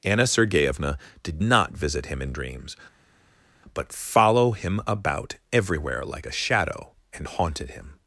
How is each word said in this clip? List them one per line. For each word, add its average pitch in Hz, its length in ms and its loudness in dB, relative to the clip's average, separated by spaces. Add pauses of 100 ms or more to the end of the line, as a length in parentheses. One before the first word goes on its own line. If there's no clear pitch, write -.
Anna 107 200 4
Sergeyevna 73 720 2 (240)
did 82 220 -4
not 110 340 2
visit 73 300 -4
him 67 160 -6
in 67 100 -6
dreams, 64 460 -10 (960)
but - 180 -6
follow 117 600 4
him 98 340 -2
about 98 480 -4 (160)
everywhere 76 520 0
like - 240 -10
a - 80 -10
shadow - 600 -2 (200)
and - 140 -10
haunted 82 460 -2
him. - 240 -16 (120)